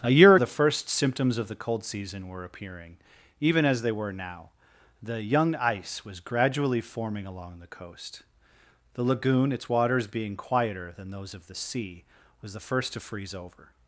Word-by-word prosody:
A 120 - 0
year 185 +9 +11
the 185 - +4
first 150 0 +1
symptoms 130 -3 +1
of 115 - -3
the 110 - -10
cold 115 +1 -5
season 100 -3 -9
were 90 0 -12
appearing, 90 -2 -15 0.4
even 160 +1 +3
as 130 -4 +2
they 115 -2 0
were 105 -2 -6
now. 90 -3 -12 0.5
The 115 0 -7
"young 155 +8 +2
ice" 120 -7 -3
was 100 -4 -13
gradually 125 +4 0
forming 110 -4 -8
along 90 -2 -14
the 85 - -22
coast. 85 -1 -15 0.7
The 120 - -4
lagoon, 130 +1 +2
its 120 - -8
waters 120 0 +1
being 105 -2 -7
quieter 105 -9 -2
than 95 -1 -14
those 95 0 -12
of 90 -4 -19
the 95 - -18
sea, 90 -3 -7 0.4
was 105 -2 -14
the 110 - -13
first 130 0 -3
to - - -9
freeze 100 -3 -11
over. 90 -2 -16
110 Hz, 180 wpm, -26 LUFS, 95-130 Hz, 0.7 s, year